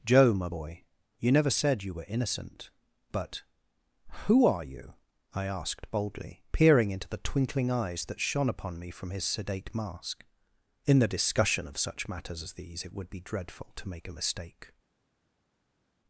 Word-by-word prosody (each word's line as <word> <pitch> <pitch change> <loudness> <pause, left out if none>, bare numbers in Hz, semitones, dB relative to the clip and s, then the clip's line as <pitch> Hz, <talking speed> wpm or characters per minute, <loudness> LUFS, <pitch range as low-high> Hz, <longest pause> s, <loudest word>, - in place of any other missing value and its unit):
Joe, 125 +1 +7
my 90 -3 -4
boy, 85 0 -10 0.3
you 120 +2 +1
never 145 -1 +4
said 135 -4 +6
you 95 -2 -7
were 85 -1 -11
innocent, 115 +1 -2 0.4
but" - - -6 0.8
"Who 245 +4 +6
are 85 - +1
you?" 65 -3 -15 0.4
I 95 0 -5
asked 95 -1 -4
boldly, 105 -2 -7
peering 135 -11 +6
into 95 - -8
the 105 -2 -10
twinkling 135 -2 -1
eyes 90 -9 0
that - - -11
shone 140 -2 0
upon 90 -6 -7
me 90 0 -12
from 90 -1 -10
his 95 -2 0
sedate 100 +1 -1
mask. 105 -6 -6 0.6
"In 140 -2 +6
the 115 - +3
discussion 95 -2 +4
of - - -16
such - - 0
matters 85 -2 -9
as 80 - -7
these, 90 -1 -5
it 90 - -14
would 95 -2 -11
be 95 -2 -12
dreadful 95 -1 -10
to - - -9
make 85 -2 -12
a - - -12
mistake." 85 - -3
100 Hz, 170 wpm, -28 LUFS, 90-125 Hz, 0.8 s, Joe